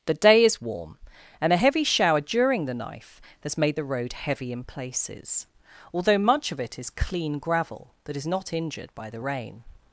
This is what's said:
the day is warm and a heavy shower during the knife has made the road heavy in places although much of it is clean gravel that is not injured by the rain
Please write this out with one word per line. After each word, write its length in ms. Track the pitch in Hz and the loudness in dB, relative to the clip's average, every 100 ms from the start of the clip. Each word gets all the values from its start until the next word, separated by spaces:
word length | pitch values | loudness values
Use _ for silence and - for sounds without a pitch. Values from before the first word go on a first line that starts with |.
| - | -2
the 60 | |
day 280 | 156 208 220 | 6 8 8
is 180 | 226 - | 6 2
warm 360 | 117 95 82 - - - - - | -6 -8 -10 -16 -20 -20 -20 -2
and 140 | 165 | 2
a 40 | |
heavy 280 | 175 254 311 | 6 4 2
shower 380 | 294 - 180 151 | 0 2 4 2
during 460 | 147 226 254 240 139 | 2 0 2 0 -2
the 80 | |
knife 460 | 120 113 117 - - - _ | -6 -8 -12 -18 -20 -20 _
has 160 | 151 - | -8 0
made 220 | 151 151 | 0 0
the 80 | |
road 280 | 139 131 123 | -4 -4 -4
heavy 400 | - - 135 127 | -6 -4 -4 -4
in 100 | 120 | -8
places 840 | 123 - 127 131 - - - - - _ _ - - | -10 -10 -8 -8 -8 -12 -10 -10 -10 _ _ -20 -6
although 260 | 175 180 202 | 0 4 4
much 340 | 208 294 - | 4 2 0
of 80 | 139 | -6
it 180 | 117 - | -8 -8
is 120 | 123 | -12
clean 480 | - - 180 156 147 | -4 -2 -2 -2 -4
gravel 560 | 165 165 156 - - _ | 0 -2 -2 -10 -16 _
that 120 | - 143 | -10 -6
is 100 | 147 | -4
not 260 | 190 185 | -4 -4
injured 420 | 165 165 - - | -6 -4 -8 -12
by 140 | - 110 | -12 -12
the 140 | 113 | -8
rain 440 | 131 135 107 101 - - _ | -6 -6 -8 -14 -20 -20 _